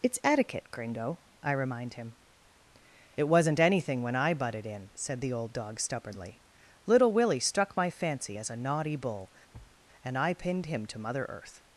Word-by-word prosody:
"It's 250 0 +2
etiquette, 285 -3 +2
Gringo," 115 +7 -6 0.2
I 145 - +1
remind 125 -3 -3
him. 115 -1 -13 1.0
"It 150 - +2
wasn't 165 0 +5
anything 165 -7 +4
when 120 +1 -2
I 155 +7 +3
butted 115 -6 -4
in," 100 -2 -11
said 135 -4 -5
the 130 -2 -2
old 115 -1 -5
dog 110 -4 -7
stubbornly. - - -6 0.4
"Little 240 +2 +8
Willie 230 - +4
struck 200 - +2
my 180 -1 +2
fancy 140 - -4
as 110 +2 -5
a 115 - -9
naughty 150 +4 -2
bull, 110 -9 -7 0.7
and 130 +1 -5
I 165 +7 +2
pinned 180 0 -3
him 155 -9 -4
to 110 - -11
mother 120 +5 -4
earth. - - -14
135 Hz, 175 wpm, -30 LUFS, 115-170 Hz, 1.0 s, Little